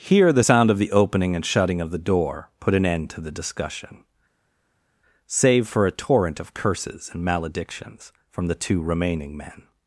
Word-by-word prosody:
Here 190 -3 +6
the 125 -3 +5
sound 120 0 +6
of 110 - +4
the 105 - -1
opening 95 -3 +2
and 85 - -4
shutting 90 -1 +1
of 80 -1 -6
the 90 - -4
door 85 0 -2
put 95 - +1
an 95 0 +3
end 85 -3 -2
to - - -13
the 80 -1 -10
discussion, - - -9 1.2
save 125 -4 +4
for 105 -4 +2
a 90 - -1
torrent - - 0
of - - -14
curses - - -5
and 85 - -8
maledictions 85 -3 -6 0.2
from 90 - -5
the 85 - -2
two 95 -5 -2
remaining 80 -3 -3
men. 75 - -16
90 Hz, 185 wpm, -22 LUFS, 85-105 Hz, 1.2 s, Here